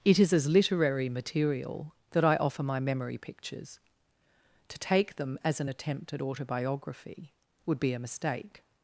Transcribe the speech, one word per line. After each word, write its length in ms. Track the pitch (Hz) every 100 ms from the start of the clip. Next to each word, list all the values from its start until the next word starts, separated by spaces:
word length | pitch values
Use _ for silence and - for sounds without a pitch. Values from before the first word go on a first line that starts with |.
It 140 | 202 190
is 160 | 185
as 140 | 170 143
literary 640 | 180 196 180 147 135 131
material 840 | 123 - 156 151 135 135 - 156 _ _
that 140 | 170
I 100 | 160 156
offer 260 | 143 -
my 160 | 139 131
memory 400 | 135 135 123 120
pictures. 600 | - - - - - - _ _ _ _ _ _ _ _ _
To 100 | -
take 380 | - 190 202 -
them 200 | 135 131
as 160 | 160 147
an 100 | 139
attempt 460 | 131 151 135 165
at 80 | 139
autobiography 1120 | 135 131 123 123 127 139 - 135 - - 165 _ _ _ -
would 140 | 147
be 120 | 135
a 80 | 123
mistake. 640 | 123 - 156 123 208 - _ _